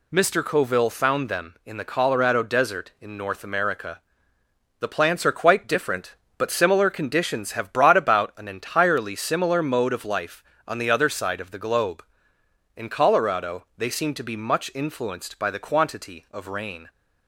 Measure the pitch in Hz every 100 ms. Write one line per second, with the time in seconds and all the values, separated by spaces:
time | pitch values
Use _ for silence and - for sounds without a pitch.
0 | _ 165 196 175 143 151 127 123 117 -
1 | 135 143 123 92 85 _ - 107 98 -
2 | 127 131 127 120 113 120 120 95 - _
3 | 104 104 98 95 104 101 101 95 87 82
4 | _ _ _ _ _ _ _ _ 117 -
5 | 156 175 151 - 160 196 - 139 - 90
6 | - _ _ _ 127 - 175 196 196 -
7 | 139 160 175 131 101 - 101 127 143 180
8 | 127 107 104 - 104 95 - 160 180 147
9 | 104 98 - 165 180 175 151 123 123 123
10 | 107 101 85 - _ _ - 117 117 117
11 | 147 - 98 90 92 101 110 117 104 82
12 | _ _ _ _ _ _ _ - 113 -
13 | 156 214 107 92 87 90 _ - 120 -
14 | 156 139 117 110 110 156 - 135 151 -
15 | 117 90 - - 104 95 - 147 160 104
16 | - 82 _ 104 95 101 107 85 82 _
17 | _ _